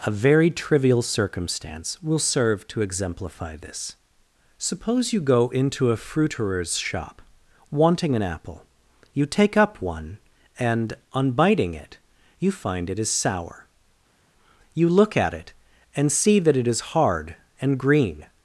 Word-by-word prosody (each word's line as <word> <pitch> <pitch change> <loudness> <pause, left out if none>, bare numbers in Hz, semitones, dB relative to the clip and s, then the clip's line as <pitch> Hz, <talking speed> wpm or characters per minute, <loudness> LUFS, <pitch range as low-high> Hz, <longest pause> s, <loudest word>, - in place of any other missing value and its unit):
A - - -1
very 145 +10 +5
trivial 130 -6 +2
circumstance 90 - -4
will 160 -1 -1
serve 130 - +1
to 115 - -5
exemplify 95 -4 -6
this. - - -10 0.6
Suppose 240 +2 -2
you 215 - +1
go 125 -4 +3
into 130 -1 0
a 115 - -1
fruiterer's 105 - -2
shop, - - -5 0.5
wanting 165 -1 +2
an 110 - -1
apple, 85 -5 -9 0.5
you 145 +1 0
take 205 +7 +2
up 210 0 +4
one, 85 +1 -8 0.4
and, 115 -2 -1 0.2
on 135 0 0
biting 125 - +3
it, 75 -2 -18 0.4
you 185 +4 +1
find 90 - -6
it 95 - -5
is 110 -1 -1
sour; 90 -5 -2 1.1
you 170 +1 +3
look 205 +5 +4
at 85 - +1
it, 80 - -14 0.5
and 145 0 +2
see 210 +8 +5
that 155 -7 +4
it 120 -1 +1
is 115 - -2
hard 85 - +1 0.3
and 135 +1 +1
green. 130 - +1
125 Hz, 145 wpm, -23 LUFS, 95-155 Hz, 1.1 s, very